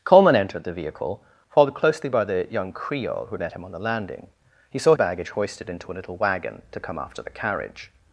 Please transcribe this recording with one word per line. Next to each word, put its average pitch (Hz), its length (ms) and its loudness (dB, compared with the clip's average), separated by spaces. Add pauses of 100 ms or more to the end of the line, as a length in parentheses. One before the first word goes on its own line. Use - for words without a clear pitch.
Coleman 185 320 8
entered 95 280 0
the 90 100 -8
vehicle, 85 480 -8 (280)
followed 143 240 4
closely 156 360 0
by 120 140 2
the 95 260 -2
young 92 220 -4
creole - 580 -6
who 107 100 -8
met 85 140 -6
him 87 100 -12
on 92 80 -16
the 85 60 -12
landing. 104 500 -6 (420)
He - 80 -8
saw 160 160 6
baggage 90 380 0
hoisted - 380 -6
into 87 240 -10
a - 20 -8
little 90 220 -10
wagon 92 460 -2 (100)
to - 80 -10
come 85 180 -8
after - 240 -10
the - 80 -12
carriage. - 600 -6 (220)